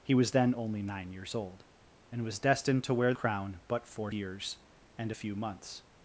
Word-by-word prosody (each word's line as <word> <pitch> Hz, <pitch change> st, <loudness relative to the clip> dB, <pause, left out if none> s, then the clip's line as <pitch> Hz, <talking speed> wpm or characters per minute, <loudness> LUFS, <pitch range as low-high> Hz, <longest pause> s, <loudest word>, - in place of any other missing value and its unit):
He 135 Hz, -, +3 dB
was 125 Hz, -3 st, +6 dB
then 125 Hz, -2 st, +6 dB
only 110 Hz, -3 st, -3 dB
nine 100 Hz, -2 st, -6 dB
years 95 Hz, +2 st, -8 dB
old, 95 Hz, -5 st, -6 dB, 0.5 s
and 120 Hz, 0 st, -4 dB
was 110 Hz, -3 st, -3 dB
destined 135 Hz, 0 st, +4 dB
to 135 Hz, -3 st, +2 dB
wear 125 Hz, +1 st, +5 dB
crown 100 Hz, -7 st, -1 dB
but 120 Hz, 0 st, -2 dB
for 105 Hz, -3 st, -6 dB
years 100 Hz, -2 st, -5 dB, 0.4 s
and 115 Hz, -1 st, -3 dB
a 110 Hz, -, -4 dB
few 105 Hz, -1 st, -5 dB
months. 105 Hz, -2 st, -7 dB
110 Hz, 200 wpm, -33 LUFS, 100-125 Hz, 0.5 s, was